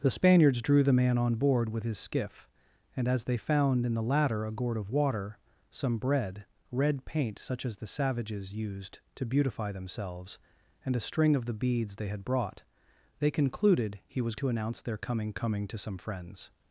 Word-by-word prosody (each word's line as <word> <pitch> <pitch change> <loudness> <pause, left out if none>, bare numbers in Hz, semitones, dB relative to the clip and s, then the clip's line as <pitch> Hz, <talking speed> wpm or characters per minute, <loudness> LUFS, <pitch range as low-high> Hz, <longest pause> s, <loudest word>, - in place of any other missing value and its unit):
The 135 -2 +4
Spaniards 155 -10 +7
drew 145 +3 +6
the 140 -1 +4
man 125 -1 +4
on 120 -1 +2
board 120 -3 +2
with 115 0 -4
his 115 -3 -2
skiff, - - -4 0.5
and 125 -1 0
as 125 -2 +1
they 125 -1 0
found 135 -2 +2
in 120 - 0
the 115 - -1
latter 115 -3 +1
a - - -5
gourd 120 +2 -2
of 105 -3 -5
water, 110 -7 0 0.3
some 120 -4 -2
bread, 115 -7 -1 0.3
red 135 +1 0
paint 125 -10 -2
such 130 0 -5
as 110 -4 -5
the - - -9
savages 110 -6 -2
used 100 -3 -7 0.2
to 130 - -5
beautify 120 -5 0
themselves, 95 -1 -7 0.4
and 130 - -1
a 120 - -1
string 155 -1 +4
of 125 -4 -2
the 120 - -3
beads 115 -3 -1
they 105 - -4
had 100 -1 -6
brought, 130 -1 -2 0.6
they 150 0 +3
concluded 140 - +2
he 130 - -3
was 115 -2 -2
to 135 - -1
announce 115 -1 -2
their 110 -3 -4
coming 110 -2 -3
coming 105 -2 -2
to 110 - -8
some 100 -1 -4
friends. 95 -1 -8
120 Hz, 195 wpm, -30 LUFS, 105-135 Hz, 0.6 s, Spaniards